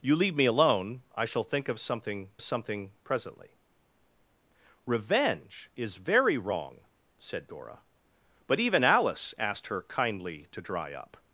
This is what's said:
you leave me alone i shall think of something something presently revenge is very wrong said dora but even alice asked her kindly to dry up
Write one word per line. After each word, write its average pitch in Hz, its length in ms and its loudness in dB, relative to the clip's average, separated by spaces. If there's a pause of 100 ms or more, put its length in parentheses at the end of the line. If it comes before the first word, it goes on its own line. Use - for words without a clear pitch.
you 139 140 4
leave 180 200 2
me 143 100 6
alone 120 580 4 (120)
i 113 100 0
shall 113 180 -2
think 139 260 -2
of 113 100 -4
something 104 520 -6 (100)
something 104 600 -6
presently - 540 -6 (1300)
revenge 120 880 0
is 107 220 -6
very 185 400 2
wrong 87 460 -4 (360)
said 80 300 -10
dora 65 340 -14 (640)
but 151 140 2
even 190 240 4
alice 151 540 4
asked 104 300 -4
her 95 160 -4
kindly 90 680 -4
to - 80 -10
dry 85 320 -6
up - 420 -16